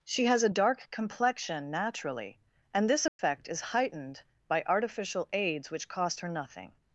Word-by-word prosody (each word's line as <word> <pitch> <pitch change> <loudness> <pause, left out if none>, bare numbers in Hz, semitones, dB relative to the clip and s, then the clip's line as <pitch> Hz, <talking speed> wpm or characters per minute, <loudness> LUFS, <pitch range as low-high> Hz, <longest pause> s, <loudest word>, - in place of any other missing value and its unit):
She 250 - +1
has 240 -1 +6
a 225 - +7
dark 215 +6 +3
complexion 205 - -1
naturally, 155 - -4 0.3
and 200 +3 +3
this 300 +4 +5
effect 140 - -1
is 165 -1 -3
heightened 155 - -2 0.3
by 160 -1 +2
artificial 200 -1 0
aids 170 -8 0
which 160 0 -6
cost 175 -3 -1
her 175 - -6
nothing. 155 -6 -8
190 Hz, 155 wpm, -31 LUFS, 155-230 Hz, 0.3 s, a